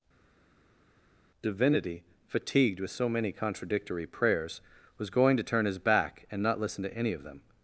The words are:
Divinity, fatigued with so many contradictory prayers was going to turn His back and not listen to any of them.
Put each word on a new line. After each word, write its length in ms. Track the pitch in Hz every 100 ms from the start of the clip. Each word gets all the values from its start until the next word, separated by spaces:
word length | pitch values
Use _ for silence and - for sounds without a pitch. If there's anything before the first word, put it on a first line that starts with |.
| _ _ _ _ _ _ _ _ _ _ _ _ _ _
Divinity, 600 | 113 98 135 131 87 85 _ _ _
fatigued 540 | 120 - 139 123 90
with 100 | 95
so 180 | - 123
many 220 | 117 107
contradictory 800 | - 110 98 90 104 - 87 82
prayers 520 | - 117 90 82 - - - - _
was 100 | 104
going 280 | 123 131 131
to 80 |
turn 220 | 104 117 107
His 120 | 92
back 480 | 113 107 76 - -
and 100 | 101
not 180 | 107 104
listen 220 | 107 -
to 100 | 95
any 180 | 107 117
of 120 | 80
them. 180 | 71 71 _ _